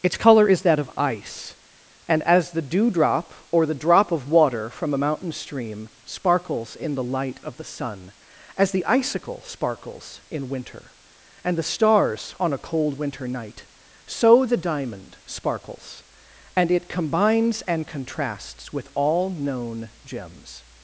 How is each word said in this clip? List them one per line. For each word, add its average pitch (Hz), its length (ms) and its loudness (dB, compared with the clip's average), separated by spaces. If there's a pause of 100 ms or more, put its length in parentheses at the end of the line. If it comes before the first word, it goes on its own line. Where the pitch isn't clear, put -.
Its 175 140 0
color 220 320 8
is 185 140 4
that 160 160 4
of 139 180 -6
ice, - 580 -6 (520)
and 156 160 2
as 175 280 4
the 160 100 -2
dewdrop 156 720 0 (180)
or 165 140 4
the 151 100 -2
drop 170 360 4
of 139 160 -2
water 135 420 4
from 147 240 -4
a 139 80 0
mountain 156 320 -2
stream 110 580 -10 (160)
sparkles 170 720 -2
in 147 180 -4
the 127 100 -4
light 131 400 -4
of 135 140 -10
the 156 80 -12
sun, 98 480 -10 (420)
as 190 160 2
the 190 140 -2
icicle 233 580 -2
sparkles - 840 -8
in 139 180 -6
winter, 127 460 -10 (500)
and 175 140 0
the 160 40 -2
stars 175 760 2
on 165 140 0
a 131 40 -4
cold 151 360 -2
winter 139 340 -6
night, 120 380 -8 (400)
so 240 400 6
the 226 120 0
diamond 139 680 -6
sparkles, - 760 -8 (520)
and 175 160 2
it 175 180 0
combines 208 720 0
and 160 240 -4
contrasts - 840 -8
with 139 220 -8
all 165 360 0
known 123 600 -6 (160)
gems. 90 580 -14 (200)